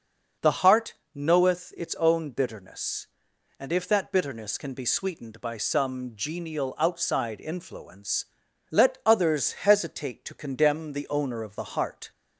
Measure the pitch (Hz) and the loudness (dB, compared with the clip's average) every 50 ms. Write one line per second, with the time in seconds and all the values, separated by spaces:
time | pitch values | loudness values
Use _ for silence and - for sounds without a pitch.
0 | _ _ _ _ _ _ _ _ - 151 139 - - 185 208 226 226 - - _ | _ _ _ _ _ _ _ _ 2 2 2 6 6 6 6 6 2 -6 -18 _
1 | _ _ _ 143 143 156 170 180 180 185 175 175 - - - - 170 - - - | _ _ _ -4 2 4 6 6 6 4 2 0 -6 -16 -8 -8 -8 -8 -2 2
2 | 165 165 170 165 160 147 120 - 135 117 117 101 92 - - - - - - - | 4 4 4 4 -2 -4 0 0 -2 -2 -2 -10 -14 -14 -12 -10 -8 -8 -8 -10
3 | - _ _ _ _ _ _ _ _ _ _ _ 143 135 165 180 175 - 214 202 | -12 _ _ _ _ _ _ _ _ _ _ _ -6 -2 -2 -2 0 2 0 0
4 | 170 - - 185 170 143 117 113 110 107 - - - 139 127 - 123 - - - | 0 2 0 0 0 0 -8 -8 -8 -8 -8 -6 -6 -6 -6 -4 -4 -2 -2 -2
5 | - 190 170 - 120 113 104 107 - 117 117 107 - - - 147 139 131 127 127 | -2 -4 -6 -6 -12 -14 -12 -8 -8 -6 -6 -4 -6 -2 0 0 0 0 -2 -6
6 | 127 123 113 104 - 147 165 175 170 160 156 151 135 131 - - 156 175 170 - | -8 -8 -8 -8 -6 -6 -6 -6 -6 -4 -4 -2 -2 -4 0 0 0 0 0 -2
7 | - - 156 135 123 117 110 - - 151 170 180 - - 104 87 76 78 90 98 | -4 -2 -2 -2 -2 -2 -6 -6 -6 -6 -6 -6 -8 -10 -12 -12 -12 -12 -16 -14
8 | 101 - - - - _ _ _ _ _ _ _ _ _ 160 170 247 254 - - | -8 -6 -6 -6 -6 _ _ _ _ _ _ _ _ _ 4 4 4 4 2 0
9 | _ 220 226 185 180 160 156 143 - - - - - 202 208 202 - 156 _ - | _ 4 6 6 6 2 2 2 0 -4 -6 0 4 4 4 4 4 -8 _ -6
10 | - 131 117 _ _ - 139 - - 143 131 127 151 147 147 160 160 151 139 143 | -6 -6 -6 _ _ -16 -14 -10 -8 -8 0 4 4 4 4 0 -6 -6 -6 -6
11 | 147 - - 147 147 131 120 113 110 104 - - 104 - - 160 131 87 - _ | -4 -2 -2 -2 -2 -2 -4 -4 -6 -6 -6 -8 -8 -4 -2 -2 -2 -2 -4 _
12 | - - _ _ _ _ _ | -20 -20 _ _ _ _ _